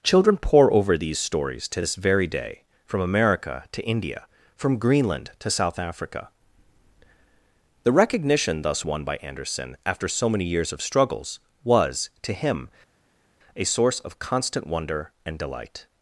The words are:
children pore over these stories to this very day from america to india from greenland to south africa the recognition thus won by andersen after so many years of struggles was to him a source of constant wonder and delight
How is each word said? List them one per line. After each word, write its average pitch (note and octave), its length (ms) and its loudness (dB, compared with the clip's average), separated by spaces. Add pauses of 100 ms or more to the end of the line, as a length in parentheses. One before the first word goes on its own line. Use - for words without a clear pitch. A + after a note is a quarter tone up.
children F#3+ 340 6
pore C#3+ 360 8
over G2 240 4
these D#2 220 -2
stories C2+ 500 -4
to - 120 -4
this F2 180 -4
very F#2+ 300 2
day C2 340 -8 (240)
from G2 160 -4
america F#2 720 0
to - 120 -8
india G#2+ 400 -4 (300)
from C3+ 220 0
greenland A2+ 540 2 (100)
to G#2+ 100 -4
south F2+ 280 -2
africa - 500 -8 (1500)
the B2 100 4
recognition D3 680 2
thus D2+ 260 -2
won D2+ 200 -4
by C#2+ 120 -4
andersen C2+ 600 -10 (100)
after F#2 220 -2
so - 200 -2
many G2+ 160 0
years E2+ 280 -2
of E2 100 -10
struggles - 580 -2 (240)
was F#2+ 460 0 (120)
to A#2 100 -6
him G#2 360 -4 (880)
a G2 80 -4
source A#2+ 360 0
of - 180 -14
constant - 480 -4
wonder D#2 440 -4 (140)
and D#2+ 140 -8
delight C2 480 -10 (140)